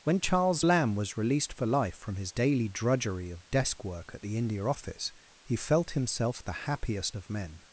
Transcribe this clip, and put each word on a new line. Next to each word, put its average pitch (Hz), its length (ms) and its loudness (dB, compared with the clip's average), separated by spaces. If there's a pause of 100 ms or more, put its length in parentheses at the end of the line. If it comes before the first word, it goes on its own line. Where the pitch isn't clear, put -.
When 175 160 2
Charles 185 460 4
Lamb 165 320 4
was 104 220 -2
released 123 360 0
for 123 140 -2
life 117 300 2
from - 180 -6
his 95 160 -4
daily 123 400 2
drudgery 101 640 0
of 87 200 -12
desk - 320 0
work 87 320 -8
at - 80 -12
the 104 140 -4
India 110 260 0
Office, - 520 -4 (280)
he 120 140 -2
felt 165 360 2
himself 123 520 -2
the - 240 -6
happiest 113 480 -2
of 101 160 -10
men. 90 320 -6 (100)